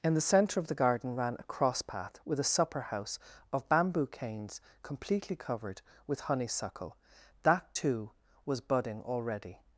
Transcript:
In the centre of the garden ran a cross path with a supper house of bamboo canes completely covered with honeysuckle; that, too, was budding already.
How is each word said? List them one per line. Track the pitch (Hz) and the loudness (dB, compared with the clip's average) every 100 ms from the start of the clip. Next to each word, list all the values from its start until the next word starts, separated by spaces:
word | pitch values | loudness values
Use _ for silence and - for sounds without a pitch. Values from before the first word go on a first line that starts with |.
In | 165 | 4
the | 160 | 4
centre | - 190 202 - | 6 6 6 0
of | 160 | -2
the | |
garden | 147 127 120 127 123 | 4 4 4 -2 -2
ran | 120 123 | -2 -4
a | |
cross | - - 131 123 | -10 2 2 2
path | - 98 92 - | -6 -8 -10 -12
with | - 143 | -4 0
a | |
supper | 135 - 165 143 | 2 2 0 -2
house | - 104 104 - - - _ | -4 -6 -6 -12 -14 -20 _
of | 135 - | -6 4
bamboo | 156 185 170 139 | 4 4 0 -2
canes | - 120 110 104 - - _ | -4 -8 -6 -8 -12 -20 _
completely | - 139 - 202 - | -12 -10 -2 -2 -2
covered | 190 - 117 107 92 _ - - | -8 -4 -4 -4 -10 _ -18 -6
with | 143 | -6
honeysuckle; | - 131 120 - 101 - 87 - _ - - _ | -2 -2 -2 -4 -6 -8 -12 -12 _ -20 -20 _
that, | 156 180 - | 2 2 0
too, | - 151 117 107 _ _ _ | -2 0 0 -4 _ _ _
was | - 127 | -4 -4
budding | - 127 120 107 | 2 2 2 -8
already. | 117 123 117 104 92 - _ | -4 -4 -4 -6 -8 -16 _